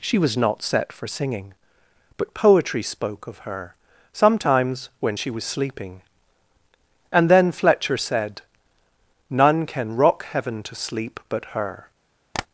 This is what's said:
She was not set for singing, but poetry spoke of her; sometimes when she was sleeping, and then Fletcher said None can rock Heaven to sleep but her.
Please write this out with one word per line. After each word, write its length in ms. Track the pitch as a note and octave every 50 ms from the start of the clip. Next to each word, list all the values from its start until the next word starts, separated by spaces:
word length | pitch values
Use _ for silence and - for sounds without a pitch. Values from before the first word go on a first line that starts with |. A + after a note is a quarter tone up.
She 160 | - - -
was 180 | G3+ E3 C3 G#2+
not 280 | B2 A#2+ G#2+ A2 - -
set 280 | - - A#2 - -
for 160 | - - -
singing, 460 | G#2+ - - D3 C3+ B2 G2+ F#2+ G2 - _ _ _ _ _ _ _ _ _ _ _ _
but 160 | - - - _
poetry 480 | - - G#3+ G3 F3+ C#3+ - - A#2+
spoke 460 | G2+ - - _ A#2+ G#2 G#2 - -
of 100 | A#2 G#2 -
her; 360 | - A2 G2 F#2+ F2+ F2+ _ _ _ _ _ _ _ _
sometimes 760 | _ - A3 G#3+ A3+ - - D3 C3+ B2+ B2+ B2+ C3 B2+ - - _ _
when 160 | - A#2 G#2
she 160 | G2+ - C#3
was 140 | A2+ A2+ -
sleeping, 580 | - - C#3 C#3 C3+ - - G2+ F#2 F#2 F#2 _ _ _ _ _ _ _ _ _ _ _ _ _ _ _ _ _ _ _ _ _ _
and 180 | - F3 E3+ E3
then 220 | F3+ F#3 F#3 F3+
Fletcher 460 | - - - F3 - - - - C#3
said 440 | A#2 - - C3+ A2+ G#2+ G#2+ G2+ - _ _ _ _ _ _ _ _ _ _ _ _ _ _ _ _ _ _
None 360 | C3+ B2+ C#3 D3 D#3 E3 D#3+
can 320 | - - C#3 A#2+ A2 A2+
rock 260 | A#2+ C#3 D3+ - - -
Heaven 400 | - - D3 - B2+ A2+ A2 G#2
to 120 | - A#2
sleep 440 | - - - B2 A2+ A2+ - _ - _
but 180 | _ A2+ A2 - - -
her. 360 | A2 G#2 G2 F#2+ G2+ - _ _ _ _ _ _ _ _ _ _ - - _